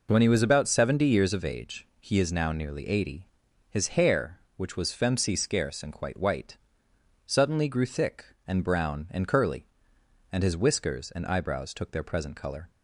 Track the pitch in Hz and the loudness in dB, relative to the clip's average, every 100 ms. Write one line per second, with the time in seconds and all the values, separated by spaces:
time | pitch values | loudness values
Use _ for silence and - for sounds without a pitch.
0 | - 110 117 117 110 143 - - 120 143 | 2 4 6 6 6 4 4 2 4 4
1 | 147 107 95 95 80 60 57 - _ _ | 4 4 4 0 -4 -6 -10 -16 _ _
2 | - 101 85 85 80 80 76 71 - 104 | -2 0 2 0 0 -2 -4 -6 -2 -2
3 | 80 73 - _ _ _ _ 110 - - | -2 -8 -16 _ _ _ _ -4 -2 2
4 | 175 82 62 85 _ - 92 - 85 - | 4 2 -2 -14 _ -8 -6 -4 -6 0
5 | 123 127 - 90 - 101 71 - 76 - | 0 0 0 -2 -2 -2 -2 -6 -12 -10
6 | 71 - 98 76 - - _ _ _ _ | -10 -2 -2 -2 -8 -20 _ _ _ _
7 | _ _ - - 139 156 151 123 127 - | _ _ -2 2 2 2 0 0 -2 0
8 | 143 - - _ - 92 85 87 78 76 | -4 -4 -20 _ -2 -2 2 0 0 -4
9 | 80 92 95 139 98 62 _ _ _ _ | -6 -4 0 2 0 -4 _ _ _ _
10 | _ _ _ 92 95 82 131 - - 64 | _ _ _ 0 0 2 0 0 -4 -6
11 | - 85 - 92 80 67 67 - - 80 | -8 -8 -2 -2 -2 -6 -8 -10 -6 -6
12 | 78 85 73 71 71 69 85 _ | -4 -6 -6 -8 -8 -8 -14 _